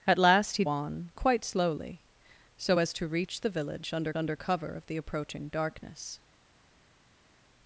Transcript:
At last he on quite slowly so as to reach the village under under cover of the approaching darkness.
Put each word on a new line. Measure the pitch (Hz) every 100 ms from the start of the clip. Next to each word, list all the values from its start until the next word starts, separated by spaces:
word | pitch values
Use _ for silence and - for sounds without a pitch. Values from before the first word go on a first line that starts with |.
| -
At | 175
last | 180 190 208 -
he | 170
on | 147 147 156 175
quite | - 262 254
slowly | - 190 175 151 127 180 _ _ - - -
so | - - 175
as | 170
to | - 165
reach | 165 185 -
the | 226
village | 175 147 156 160
under | 160 160
under | 165 160
cover | 156 - 180 151
of | 165 -
the | 160
approaching | - 156 147 - 147
darkness. | 160 156 - - 160 - - _ _ _ _ _ _ _ _ _ _ _ _ _ _